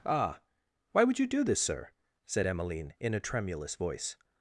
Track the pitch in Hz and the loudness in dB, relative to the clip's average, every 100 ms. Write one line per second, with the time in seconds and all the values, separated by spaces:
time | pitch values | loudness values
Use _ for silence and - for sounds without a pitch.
0 | - 151 98 - _ _ _ _ _ 202 | 0 0 0 -4 _ _ _ _ _ 4
1 | 240 247 262 269 240 101 - 67 - _ | 4 4 2 2 2 2 2 -2 -6 _
2 | _ _ - 107 92 87 87 80 73 - | _ _ -4 0 0 0 -2 -4 -8 -6
3 | 120 107 - 120 98 80 73 - 87 69 | -2 -2 -2 -4 -2 -4 -6 -4 -4 -4
4 | - - _ _ | -8 -10 _ _